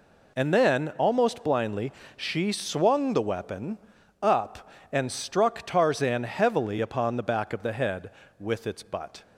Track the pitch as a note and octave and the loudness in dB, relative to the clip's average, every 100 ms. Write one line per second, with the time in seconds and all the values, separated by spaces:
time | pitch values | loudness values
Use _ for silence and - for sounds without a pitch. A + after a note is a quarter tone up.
0 | _ _ _ - C#3+ F#3 A#3 C3 D#3 - | _ _ _ -2 2 6 6 4 -2 0
1 | E3+ A#3+ A3+ - D3+ C3 A2+ G2+ C3 - | 0 2 0 0 0 2 2 -2 -6 -8
2 | - - - D#3+ G3 G3 - D3 G3 C#4+ | -20 -10 -6 -2 -2 -2 -4 2 4 4
3 | C#4 E3+ G#2 F#2 - F#2+ C#3 A3 - _ | 2 0 0 -4 -6 -8 -8 -10 -16 _
4 | _ _ G3+ C#3+ G#2 - - - - C#3 | _ _ 2 2 0 -14 -20 -20 -4 -4
5 | B2+ - - F3+ A3+ A3+ - F3+ D#3+ C#3 | -2 -6 -2 2 2 0 -2 2 2 2
6 | C3+ A#2+ A#2+ - A3+ G3 G#2+ G#2+ A2 - | 0 0 -4 2 2 2 -2 -2 -2 0
7 | A#2 B2 A2+ A2+ G#2+ G#2+ A2+ A2 A#2+ F#2 | 0 0 -2 -2 -2 -4 -6 -2 -2 -2
8 | F#2+ - - _ G2+ A2 A2 F#2+ - F#2+ | -10 -18 -20 _ -4 -4 -4 -8 -8 -8
9 | D2+ - - | -8 -16 -20